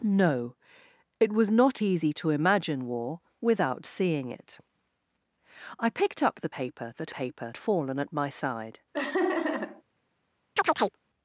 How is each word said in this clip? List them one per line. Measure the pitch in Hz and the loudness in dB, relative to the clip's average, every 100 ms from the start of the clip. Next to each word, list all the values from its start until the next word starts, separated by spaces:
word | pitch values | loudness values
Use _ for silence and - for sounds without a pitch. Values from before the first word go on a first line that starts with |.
No, | 214 196 180 131 120 - _ - - _ _ _ | 2 4 4 2 -4 -10 _ -20 -20 _ _ _
it | 214 | 2
was | 214 208 | 4 4
not | 220 262 - | 6 4 4
easy | 214 175 156 | 0 2 2
to | 147 165 | 0 0
imagine | 147 165 202 - 139 123 | 2 4 4 0 -4 -4
war | 120 120 165 _ _ | -4 -4 -8 _ _
without | 233 214 147 - | 0 2 0 -2
seeing | - - 185 151 123 | -10 -2 0 0 -4
it. | - - - _ _ _ _ _ _ _ _ _ - - - | -12 -16 -20 _ _ _ _ _ _ _ _ _ -20 -18 -4
I | 233 | -2
picked | - 392 - | 0 -2 2
up | 294 - | 0 0
the | 165 | -8
paper | - 127 - 117 - | -6 -8 -6 -12 -8
that | 156 | -10
paper | - 127 - 117 117 | -6 -8 -6 -12 -6
fallen | - 190 135 135 | 0 0 0 -4
at | 143 | -4
my | 147 143 | -2 -4
side. | - 139 117 110 - _ 294 269 381 370 339 302 247 - - _ _ _ _ _ _ _ - - 202 208 _ _ _ | -4 -6 -6 -10 -16 _ -6 -4 0 0 0 -2 -4 -8 -14 _ _ _ _ _ _ _ -2 0 0 -2 _ _ _